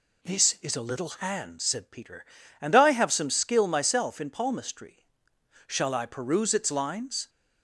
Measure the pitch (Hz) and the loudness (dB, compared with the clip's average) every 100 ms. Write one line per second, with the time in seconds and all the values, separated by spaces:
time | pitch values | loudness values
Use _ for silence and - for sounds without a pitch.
0 | _ _ - 196 - - 151 135 117 123 | _ _ -8 2 2 2 -6 -6 -4 -6
1 | 175 - 190 196 95 85 - 120 - - | -6 -6 -6 -6 -8 -6 -4 -4 -8 -18
2 | - 87 - - - - 151 220 302 240 | -16 -18 -18 -20 -20 -10 4 8 8 6
3 | 220 - 147 - - 233 196 151 143 247 | 2 2 0 -2 2 2 4 2 2 0
4 | 165 - 147 - 254 208 - - 98 _ | -2 -6 -10 -4 -2 -2 -6 -12 -18 _
5 | _ _ _ _ _ - - - 139 127 | _ _ _ _ _ -20 -8 -2 0 -2
6 | 117 - 123 180 220 214 - 143 139 190 | -4 -8 0 2 2 0 0 -2 -2 -6
7 | 262 - - _ _ _ | -6 -8 -10 _ _ _